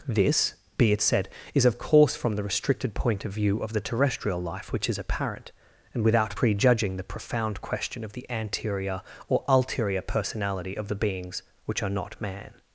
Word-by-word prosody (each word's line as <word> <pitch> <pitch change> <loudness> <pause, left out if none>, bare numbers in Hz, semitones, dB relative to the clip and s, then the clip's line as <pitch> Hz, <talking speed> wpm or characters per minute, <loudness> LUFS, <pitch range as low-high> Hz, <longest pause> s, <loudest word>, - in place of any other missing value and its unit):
This, 105 -6 +3 0.2
be 110 - +5
it 105 0 +2
said, 95 -1 +4 0.2
is 140 -3 +5
of 125 - +5
course 150 -3 +6
from 115 -3 -1
the 105 - -2
restricted 125 +4 0
point 110 -2 -1
of 100 - -4
view 105 0 +1
of 110 - -5
the 110 - 0
terrestrial 110 -5 0
life 85 -1 -7
which - - -1
is - - 0
apparent, - - -4 0.4
and 115 - -1
without 110 -2 +3
prejudging 110 -3 +3
the 95 - -6
profound 110 +1 -4
question 115 - -4
of 105 - -9
the 125 - -10
anterior 100 -4 -3 0.3
or - - +1
ulterior 120 -7 +2
personality 100 -3 -3
of 105 -1 -5
the - - -2
beings 95 -4 -3 0.2
which - - -2
are - - 0
not 95 -1 -5
man. 100 -1 -7
105 Hz, 185 wpm, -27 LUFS, 100-115 Hz, 0.4 s, course